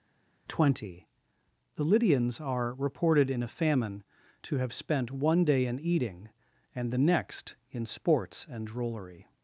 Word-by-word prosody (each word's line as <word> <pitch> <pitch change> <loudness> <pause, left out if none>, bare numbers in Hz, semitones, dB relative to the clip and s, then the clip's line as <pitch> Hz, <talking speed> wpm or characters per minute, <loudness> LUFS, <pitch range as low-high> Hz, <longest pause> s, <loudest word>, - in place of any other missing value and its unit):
Twenty, 110 - 0 0.7
The 150 - -2
Lydians 150 - +3
are 125 -5 -2
reported 140 +2 +2
in 125 -2 -1
a 120 - -5
famine 120 - 0 0.4
to 145 - -3
have 130 -2 -2
spent 130 -6 -1
one 155 +6 +3
day 140 -5 +4
in 125 +2 -3
eating, 120 - -2 0.5
and 120 -1 -3
the 125 - 0
next 170 +5 +1 0.2
in 115 -2 -4
sports - - 0
and 110 -2 -7
drollery. 110 -6 -7
125 Hz, 140 wpm, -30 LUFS, 115-150 Hz, 0.7 s, day